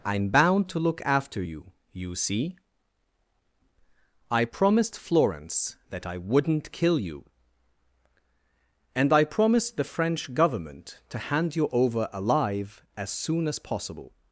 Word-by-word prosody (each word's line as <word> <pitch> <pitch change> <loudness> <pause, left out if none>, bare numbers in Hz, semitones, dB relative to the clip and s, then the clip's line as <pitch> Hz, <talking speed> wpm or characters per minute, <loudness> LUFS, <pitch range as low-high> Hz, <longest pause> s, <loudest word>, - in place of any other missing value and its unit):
I'm 100 -1 -1
bound 180 - +5
to 165 - -4
look 165 0 0
after 140 -7 0
you, 85 +2 -10 0.2
you 90 -1 -9
see. 125 - -1 1.7
I 115 0 +3
promised 205 - +2
Florence 80 - 0
that - - -9
I 90 0 -6
wouldn't 140 - 0
kill 170 -1 +2
you; 80 -8 -8 1.7
and 140 +3 +2
I 150 0 +8
promised 225 +8 +2
the - - 0
French 165 -5 -3
Government 110 - -1
to - - -7
hand 160 +2 -2
you 155 -2 +2
over 120 -2 +1
alive 100 -1 -1
as 100 -1 -6
soon 160 0 -2
as 150 - -3
possible. - - -8
140 Hz, 130 wpm, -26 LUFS, 100-165 Hz, 1.7 s, I